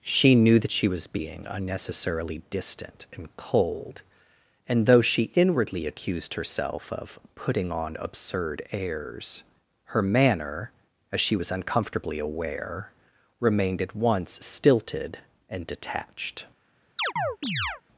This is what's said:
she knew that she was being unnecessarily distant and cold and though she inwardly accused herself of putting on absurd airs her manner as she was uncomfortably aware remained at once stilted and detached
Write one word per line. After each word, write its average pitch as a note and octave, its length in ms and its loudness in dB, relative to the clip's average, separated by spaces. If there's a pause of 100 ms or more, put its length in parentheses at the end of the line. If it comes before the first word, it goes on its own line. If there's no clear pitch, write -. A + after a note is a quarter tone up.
she - 320 6
knew A2+ 260 8
that G#2+ 120 0
she - 160 0
was F2+ 200 -2
being E2 400 -8
unnecessarily E2+ 1000 -4
distant - 640 -8
and - 240 -14
cold E2+ 640 -2 (640)
and A#2 200 2
though B2 160 10
she - 320 0
inwardly B2+ 520 2
accused - 500 -6
herself - 540 -4
of - 300 -10 (160)
putting F#2+ 340 -2
on D#2+ 300 -4
absurd - 640 -4 (100)
airs D#2 720 -6 (440)
her A2 140 0
manner G2 680 2 (400)
as G2 80 -2
she - 160 2
was - 160 -2
uncomfortably F#2 680 -2
aware D#2+ 760 -6 (460)
remained G2 420 2
at F#2 140 -4
once G2+ 480 0
stilted G#2 720 2 (320)
and F2+ 160 -6
detached - 800 -8 (1500)